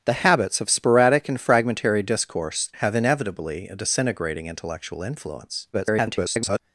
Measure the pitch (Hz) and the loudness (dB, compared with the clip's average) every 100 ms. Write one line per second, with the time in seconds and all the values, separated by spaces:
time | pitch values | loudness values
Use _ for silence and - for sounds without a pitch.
0 | - 127 190 165 98 - 107 - 123 120 | -2 2 4 4 2 -2 -2 0 4 6
1 | 123 143 - 127 - 120 120 113 117 104 | 6 4 0 -4 4 4 4 0 0 0
2 | 98 113 - - 78 - - - 110 113 | 0 -2 -2 -4 -4 -6 -8 -2 0 2
3 | 120 143 104 85 80 78 98 95 104 - | 2 0 -2 -6 -8 -8 -10 -8 -4 0
4 | 127 104 82 78 82 80 85 80 - 78 | -2 -2 -4 -4 -8 -10 -8 -8 -10 -8
5 | 95 147 - 71 - - - - 95 107 | -8 -8 -10 -12 -12 -12 -6 -4 0 0
6 | 113 - 87 - 85 101 _ | 0 -2 -2 -2 -2 -2 _